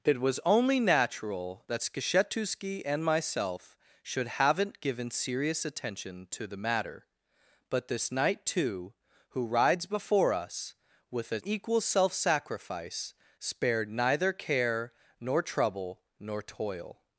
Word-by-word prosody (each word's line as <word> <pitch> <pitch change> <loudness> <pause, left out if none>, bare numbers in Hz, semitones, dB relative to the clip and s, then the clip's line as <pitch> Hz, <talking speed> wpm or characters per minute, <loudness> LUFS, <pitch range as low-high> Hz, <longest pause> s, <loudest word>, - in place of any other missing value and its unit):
It 145 -4 +4
was 130 +1 +1
only 255 +5 +6
natural 105 - +1
that 115 - -3
Skshetuski 195 - 0
and 145 +2 -1
myself 155 - -1 0.2
should 130 -2 -2
haven't 155 +12 +2
given 125 -4 -3
serious 145 +7 0
attention 95 -10 -7
to - - -5
the 100 0 -10
matter, 110 +1 -2 0.6
but - - -1
this - - -1
knight - - +1
too, 90 0 -1 0.4
who 125 -2 -2
rides 145 +10 +4
before 205 -1 +3
us, - - -5 0.3
with 115 -2 -5
an 110 - -1
equal 215 +3 0
self 190 -2 +4
sacrifice, 155 -5 -1 0.2
spared 110 -3 0
neither 130 - +2
care 120 -8 0 0.3
nor 130 +7 +2
trouble 95 - -2 0.2
nor 105 0 -6
toil." 100 -4 -8
130 Hz, 125 wpm, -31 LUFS, 110-180 Hz, 0.6 s, only